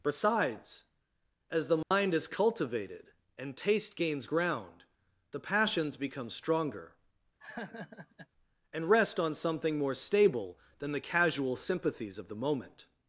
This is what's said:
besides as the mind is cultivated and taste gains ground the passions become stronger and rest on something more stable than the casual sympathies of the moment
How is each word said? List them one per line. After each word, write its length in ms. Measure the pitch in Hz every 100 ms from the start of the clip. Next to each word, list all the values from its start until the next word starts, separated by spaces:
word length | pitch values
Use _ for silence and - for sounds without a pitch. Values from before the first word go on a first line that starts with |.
besides 800 | 147 143 208 226 151 107 - - - _ _ _ _ _ _
as 160 | 165 139
the 100 | 160
mind 380 | 160 196 196
is 100 | 165
cultivated 840 | - - 220 - 135 113 95 87 - _ _ -
and 180 | 139
taste 400 | 131 202 214 -
gains 300 | - 165 143
ground 640 | 120 160 175 135 90 - - _ _ _ _
the 80 | 143
passions 580 | - 202 214 175 151 123
become 320 | 135 143 117
stronger 680 | - - 160 151 104 82 _ _ _ _ _ - - 208 233 190 - - _ - _ _ _ _
and 180 | 156 165
rest 280 | 226 208 -
on 160 | 165
something 440 | 147 165 160 160 151
more 160 | 139
stable 640 | 127 - 202 202 127 95 90 _ _
than 140 | 143
the 80 | 143
casual 560 | - 170 175 143 131 123
sympathies 640 | - 180 151 - 107 98
of 100 | 92
the 80 | 107
moment 500 | 135 139 90 - - _